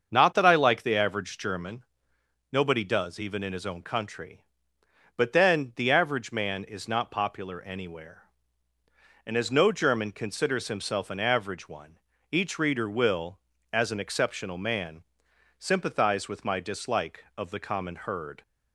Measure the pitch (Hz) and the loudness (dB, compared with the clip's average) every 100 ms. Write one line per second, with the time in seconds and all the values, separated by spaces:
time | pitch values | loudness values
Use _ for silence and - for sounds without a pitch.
0 | _ 117 160 208 180 165 135 113 120 104 | _ 6 6 8 6 8 6 4 2 2
1 | 104 101 95 - 107 90 87 117 _ _ | 2 0 -8 -8 -6 -4 -6 -12 _ _
2 | _ _ _ _ _ 131 143 120 95 110 | _ _ _ _ _ 0 2 0 2 0
3 | 90 85 104 101 98 92 101 87 - 120 | 0 -8 -6 -4 -4 -6 -6 -8 -6 -6
4 | 104 - 80 - _ _ _ _ _ _ | -6 -12 -16 -18 _ _ _ _ _ _
5 | _ - 123 170 190 160 131 117 123 151 | _ -2 4 6 6 4 -2 -2 4 4
6 | 160 135 110 117 101 95 98 101 113 113 | 4 -4 -4 -4 -2 -4 -8 -12 -4 -2
7 | 113 - 104 - 95 87 98 95 90 82 | -2 -2 -2 -4 -10 -10 -10 -10 -10 -12
8 | 80 - _ _ _ _ _ _ _ _ | -16 -20 _ _ _ _ _ _ _ _
9 | _ _ - 113 113 135 196 196 156 117 | _ _ -2 -2 2 4 4 4 2 2
10 | 104 - 110 - 147 127 - 104 - 104 | -2 -6 -8 -2 -2 -2 -4 -6 -2 -4
11 | - 98 113 123 98 90 - 76 73 85 | -4 -4 0 0 0 -10 -12 -16 -18 _
12 | _ _ _ 160 190 - 156 127 110 107 | _ _ _ -4 -4 -2 0 0 -2 2
13 | 117 90 85 95 _ _ _ 110 113 104 | 2 2 -4 -12 _ _ _ -2 0 -2
14 | 98 - 123 - 101 87 107 113 85 78 | -4 0 0 -2 -8 -6 -4 -4 -6 -12
15 | _ _ _ _ _ _ - 190 170 - | _ _ _ _ _ _ -2 -2 0 2
16 | 107 98 - 101 107 95 90 98 - 110 | 2 2 -4 -6 -2 -4 -4 -8 -2 -2
17 | 82 - - - 101 104 - 101 90 85 | -2 -12 -20 -12 -8 -8 -6 -6 -6 -8
18 | - 92 73 71 _ _ _ | -8 -6 -8 -14 _ _ _